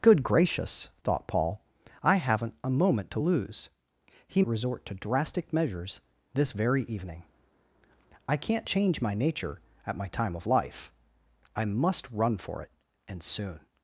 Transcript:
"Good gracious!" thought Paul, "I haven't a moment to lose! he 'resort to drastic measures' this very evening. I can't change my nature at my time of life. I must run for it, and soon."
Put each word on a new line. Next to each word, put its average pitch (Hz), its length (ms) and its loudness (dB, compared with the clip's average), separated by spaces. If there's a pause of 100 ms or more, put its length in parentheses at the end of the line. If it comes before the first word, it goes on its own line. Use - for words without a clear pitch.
"Good 185 220 8
gracious!" - 640 2 (140)
thought - 240 0
Paul, 87 340 0 (400)
"I 175 140 4
haven't 120 480 0
a 135 60 -2
moment 131 420 2
to - 80 -2
lose! 147 500 -2 (580)
he - 180 0
'resort 117 400 -2
to - 80 -10
drastic 127 580 -2
measures' 101 500 -2 (320)
this 139 180 2
very 120 320 0
evening. 90 400 -8 (1040)
I 147 100 0
can't - 300 -2
change 196 360 2
my 104 120 0
nature 110 480 -2 (240)
at 107 100 -4
my 98 120 -6
time 98 280 -2
of 82 100 -8
life. 110 460 0 (640)
I 113 100 -2
must 127 460 -2
run 110 260 0
for - 240 -8
it, - 100 -14 (360)
and 90 160 -6
soon." 92 380 -2 (220)